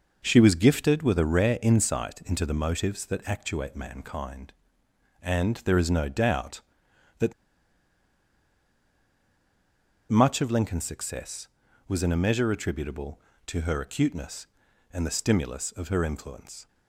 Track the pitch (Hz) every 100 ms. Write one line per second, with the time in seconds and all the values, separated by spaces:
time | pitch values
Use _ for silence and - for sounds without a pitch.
0 | _ _ - 123 110 85 113 - - 151
1 | 135 85 78 85 110 120 113 113 - 64
2 | 57 - - 90 76 76 78 82 98 101
3 | - 95 - 101 - 82 69 73 65 64
4 | - 78 67 65 65 _ _ _ _ _
5 | _ _ 87 90 92 117 - 92 82 85
6 | 71 69 117 73 - - _ _ _ _
7 | _ _ 117 - _ _ _ _ _ _
8 | _ _ _ _ _ _ _ _ _ _
9 | _ _ _ _ _ _ _ _ _ _
10 | _ 110 135 - 131 117 107 85 - -
11 | - 64 - - - _ _ _ - 92
12 | 87 85 98 117 117 101 - 73 73 69
13 | 71 - _ _ - 85 82 73 67 -
14 | 143 85 69 - - _ _ _ _ 90
15 | 80 - - 104 65 64 - - 87 95
16 | 82 71 71 62 - - - _